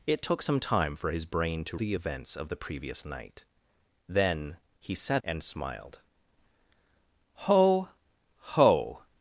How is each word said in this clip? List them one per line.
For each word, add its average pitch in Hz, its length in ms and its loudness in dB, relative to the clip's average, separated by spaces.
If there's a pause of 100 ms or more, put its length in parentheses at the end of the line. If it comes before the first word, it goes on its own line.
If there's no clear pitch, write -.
It 156 140 0
took 175 200 -2
some 143 180 0
time 82 360 0
for 78 160 -4
his 82 140 -2
brain 82 400 -2
to - 120 -8
the 104 200 -2
events 73 440 -6
of 78 140 -8
the - 60 -4
previous 67 500 -8
night. 60 400 -12 (640)
Then 87 500 0 (220)
he - 140 -6
sat 139 300 -2
and 82 180 -4
smiled. 65 580 -8 (1300)
"Ho! 190 560 4 (500)
Ho!" 80 640 4 (180)